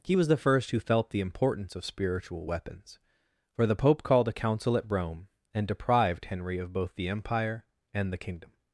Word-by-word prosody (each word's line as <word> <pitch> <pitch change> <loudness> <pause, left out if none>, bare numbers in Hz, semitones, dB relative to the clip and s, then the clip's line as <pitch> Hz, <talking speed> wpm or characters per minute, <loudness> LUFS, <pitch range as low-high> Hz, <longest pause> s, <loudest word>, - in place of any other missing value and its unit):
He 185 +1 +2
was 180 -3 +5
the 160 0 +6
first 135 -2 +3
who 115 - +1
felt 115 +1 +2
the 100 - -1
importance 100 0 -1
of 90 - -9
spiritual 90 -4 -4
weapons; 85 +1 -8 0.5
for 115 - +3
the 110 -1 +3
pope 145 +8 +5
called 125 -4 +5
a - - -3
council 110 +2 0
at 110 - -5
Rome, 90 -1 -3 0.2
and 105 -2 -1
deprived 110 -4 +2
Henry 90 -1 -5
of 90 0 -8
both 95 -1 -3
the 90 -2 -4
empire 110 +2 -2 0.3
and 100 -3 -2
the - - -3
kingdom. 90 -2 -11
105 Hz, 200 wpm, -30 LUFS, 90-115 Hz, 0.5 s, the